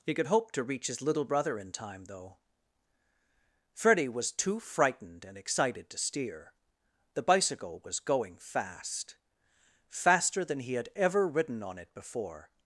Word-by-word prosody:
He 155 - 0
could 160 +1 0
hope 225 +2 +3
to 135 - -1
reach 135 0 -4
his 125 -1 -5
little 150 +1 +1
brother 145 -3 0
in 95 -2 -13
time, 95 -1 -10
though. 95 -1 -16 1.4
Freddie 220 - +5
was 120 0 -2
too 195 +3 0
frightened 105 - 0
and 95 +1 -16
excited 95 - -1
to - - -14
steer. - - -4 0.6
The - - -4
bicycle 190 - +3
was - - -3
going - - -1
fast - - -6 0.7
faster 180 +1 +4
than 150 -4 -4
he 130 0 -7
had 120 -1 -3
ever 195 0 +3
ridden 155 -8 -2
on 95 -2 -9
it 85 - -16
before. - - -9
140 Hz, 155 wpm, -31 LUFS, -, 1.4 s, Freddie